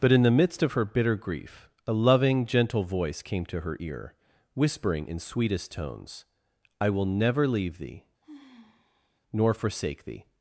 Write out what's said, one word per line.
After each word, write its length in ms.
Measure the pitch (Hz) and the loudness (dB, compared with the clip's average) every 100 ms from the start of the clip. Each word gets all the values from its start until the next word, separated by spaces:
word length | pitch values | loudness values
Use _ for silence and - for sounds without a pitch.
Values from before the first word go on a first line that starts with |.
But 100 | 127 | 6
in 120 | 127 | 6
the 80 | 120 | 6
midst 320 | 123 175 - | 6 2 2
of 100 | 147 | -2
her 100 | 135 | 0
bitter 320 | 104 123 117 | -2 0 0
grief 540 | 107 - 78 - - - _ - | 0 -4 -8 -10 -20 -20 _ -4
a 60 | |
loving, 540 | 110 117 131 135 131 117 | 2 4 6 4 2 2
gentle 360 | 123 117 113 | 2 2 0
voice 380 | 90 92 80 - | -2 -2 -2 -6
came 240 | - 98 | -6 -4
to 160 | 85 87 | -4 -6
her 160 | 82 - | -6 -6
ear, 360 | 82 64 - _ _ _ _ | -8 -8 -12 _ _ _ _
whispering 540 | - 147 - 104 78 76 | -2 -2 0 -2 -2 -4
in 120 | 82 | -8
sweetest 520 | - 117 113 95 - | -6 -2 -2 -2 -6
tones, 540 | - 76 53 50 - _ _ _ _ _ _ | -8 -8 -10 -16 -20 _ _ _ _ _ _
"I 80 | 104 | -2
will 160 | 98 | 0
never 420 | 95 98 117 131 143 | 0 2 2 2 0
leave 300 | 113 90 82 | 0 -2 -6
thee, 300 | 67 73 _ _ - 285 269 247 226 _ _ _ _ _ _ | -14 -14 _ _ -20 -20 -20 -20 -20 _ _ _ _ _ _
nor 200 | 110 113 | 0 2
forsake 520 | 110 107 - 80 71 | 2 -4 -4 -6 -6
thee." 220 | - 53 _ _ | -12 -14 _ _